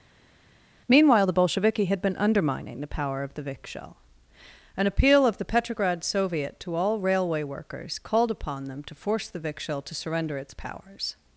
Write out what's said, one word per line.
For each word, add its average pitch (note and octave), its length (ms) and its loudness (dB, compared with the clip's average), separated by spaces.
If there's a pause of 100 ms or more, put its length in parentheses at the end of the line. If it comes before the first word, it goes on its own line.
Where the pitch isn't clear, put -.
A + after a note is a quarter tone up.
(880)
Meanwhile B3 380 8
the F#3 60 0
Bolsheviki F3+ 540 2
had F#3 160 0
been F#3+ 160 0
undermining D3 640 0
the D3 60 -6
power C#3 360 -4
of C3+ 120 -10
the D3 80 -8
Vikzhel. - 520 -12 (840)
An G3 100 0
appeal C4+ 400 6
of G#3+ 100 0
the F#3 80 -6
Petrograd G#3 580 0
Soviet F3 580 -2
to E3+ 140 -6
all G#3 240 0
railway F#3 440 0
workers C#3 560 -10
called A3+ 320 2
upon C3+ 360 -6
them C3+ 180 -8
to D#3 100 -14
force G#3 340 -4
the F3 100 -10
Vikzhel D3+ 460 -6
to - 100 -12
surrender D#3+ 420 -4
its C3+ 180 -10
powers. - 600 -10 (200)